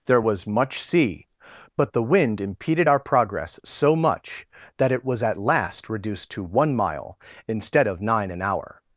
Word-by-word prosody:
There 125 -2 +5
was 110 -4 -1
much 125 +6 0
sea, 120 - +1 0.5
but - - +1
the 120 - +1
wind 120 - +3
impeded 150 - +1
our 140 -1 +6
progress - - 0
so 150 +2 +3
much, 160 -1 -1 0.3
that 130 -1 +3
it 125 -1 -1
was 125 -3 -2
at 110 -3 0
last 100 - 0
reduced 105 -3 -6
to 100 - -7
one 125 - +1
mile 105 - -3 0.3
instead 110 -2 +2
of 95 +1 -5
nine 105 -3 0
an 90 +1 -9
hour. 95 -1 -4
110 Hz, 175 wpm, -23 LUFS, 100-135 Hz, 0.5 s, our